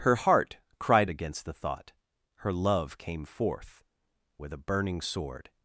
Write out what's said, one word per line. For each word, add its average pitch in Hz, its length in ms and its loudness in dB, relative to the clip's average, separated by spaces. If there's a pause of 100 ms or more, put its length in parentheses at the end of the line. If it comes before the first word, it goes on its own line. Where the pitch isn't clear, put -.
Her 123 140 4
heart 131 420 2 (220)
cried 107 320 4
against 78 380 -8
the 80 80 -8
thought. - 380 -8 (520)
Her 101 80 0
love 90 460 0
came 82 260 -8
forth - 640 -6 (520)
with 73 160 -10
a 71 100 -12
burning 98 380 -2
sword. 69 500 -8 (140)